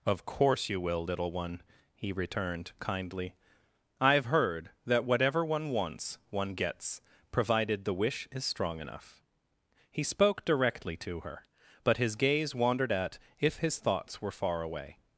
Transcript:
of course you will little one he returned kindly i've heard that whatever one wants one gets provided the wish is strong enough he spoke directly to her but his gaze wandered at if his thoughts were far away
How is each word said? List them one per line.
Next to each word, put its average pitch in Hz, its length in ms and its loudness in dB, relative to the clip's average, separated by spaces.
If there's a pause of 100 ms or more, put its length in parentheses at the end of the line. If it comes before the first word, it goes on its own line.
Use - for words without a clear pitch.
of 101 200 0
course - 440 2
you 95 120 -2
will 85 220 0
little 87 280 -2
one 87 300 -4 (320)
he 101 180 -6
returned 90 680 -2
kindly 92 560 -4 (640)
i've 135 260 4
heard 101 460 0 (140)
that 120 200 4
whatever 131 400 2
one 156 240 -2
wants 92 480 -4 (120)
one 98 260 -2
gets - 460 -4 (300)
provided 110 540 2
the 101 80 0
wish 104 380 -2
is 131 120 -8
strong 85 360 -2
enough - 420 -12 (680)
he 151 120 -4
spoke 202 420 4
directly 127 520 2
to 87 220 -6
her 73 240 -10 (400)
but 113 140 4
his 113 180 0
gaze 143 400 2
wandered 123 360 2
at 92 280 0 (200)
if 151 180 0
his 160 220 -2
thoughts - 420 -2
were 101 100 -4
far 85 300 -2
away 78 380 -8 (200)